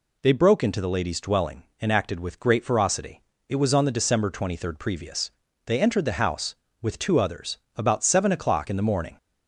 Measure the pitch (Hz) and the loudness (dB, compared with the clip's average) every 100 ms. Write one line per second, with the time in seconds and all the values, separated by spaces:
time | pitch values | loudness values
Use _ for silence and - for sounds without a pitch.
0 | _ _ 135 131 180 214 113 98 92 92 | _ _ 2 6 6 6 2 0 -2 -2
1 | 90 85 - 98 78 - _ _ 110 107 | -2 -4 0 0 0 -8 _ _ 0 0
2 | - 90 87 - 123 117 - 117 98 - | 0 -8 -8 -2 2 2 2 0 2 -2
3 | 76 - _ _ _ 139 139 143 143 113 | -8 -18 _ _ _ -2 2 2 2 0
4 | - 117 104 - 92 85 87 78 113 87 | 0 2 0 -2 -4 -4 -6 -6 -6 -6
5 | 80 - - _ _ _ - 117 220 220 | -8 -8 -8 _ _ _ -4 0 2 2
6 | 143 85 104 73 - - _ _ 113 - | -2 0 -2 -2 -8 -10 _ _ -6 -4
7 | - 156 95 101 - - _ - 113 107 | 0 2 2 -4 -12 -12 _ -2 -2 0
8 | - 185 202 180 - 85 - 95 107 95 | 2 2 2 0 0 0 0 -2 0 -2
9 | 80 - _ _ | -4 -12 _ _